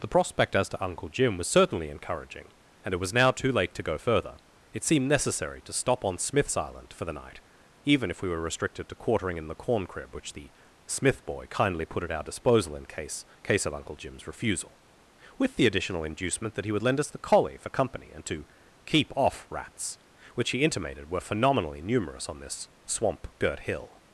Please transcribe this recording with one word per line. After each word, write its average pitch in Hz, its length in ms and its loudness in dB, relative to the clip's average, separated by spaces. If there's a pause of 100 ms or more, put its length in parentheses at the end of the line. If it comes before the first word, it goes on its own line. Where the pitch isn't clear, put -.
The 120 60 -6
prospect - 480 2
as 98 140 4
to - 140 -6
Uncle 90 260 -6
Jim 117 280 2
was 85 100 -4
certainly 110 420 2
encouraging, 73 580 -8 (360)
and 104 80 -4
it 90 80 0
was 92 140 -2
now 127 160 8
too 131 220 0
late 101 240 2
to - 80 -6
go 78 160 -2
further. - 380 2 (360)
It 110 100 -6
seemed 135 240 4
necessary 101 540 0
to - 120 -14
stop - 300 2
on 92 140 0
Smith's - 400 2
Island 65 340 -6
for - 140 -8
the 82 80 -4
night, 67 260 -12 (440)
even 135 260 4
if - 140 -4
we 95 60 0
were 82 120 0
restricted 82 480 -4
to - 60 -10
quartering 92 420 0
in 80 100 -8
the 78 80 -8
corn 110 300 0
crib - 300 -12
which - 180 -12
the 71 180 -16 (360)
Smith - 360 2
boy 67 280 -8
kindly 92 340 2
put - 180 -4
at 82 80 -6
our 78 120 -2
disposal 90 520 2
in 69 120 -12
case - 380 -10 (180)
case - 240 2
of 73 80 -2
Uncle 71 200 -10
Jim's 65 300 -14
refusal, - 540 -4 (580)
with 262 180 0
the 135 120 6
additional 92 360 0
inducement 87 520 -4
that 98 100 -4
he 107 60 -2
would 104 120 0
lend 127 160 2
us 147 120 -2
the - 80 -14
collie 107 400 4
for - 100 -12
company - 420 -2
and 80 140 -14
to 76 240 -6 (380)
"keep - 300 2
off 123 340 2
rats," - 480 -8 (360)
which - 180 0
he 131 120 2
intimated 73 460 -4
were 87 100 0
phenomenally 104 640 2
numerous 87 480 -2
on 73 100 -10
this - 300 -12 (160)
swamp - 420 -2 (100)
girt 76 220 0
hill. - 400 -8 (140)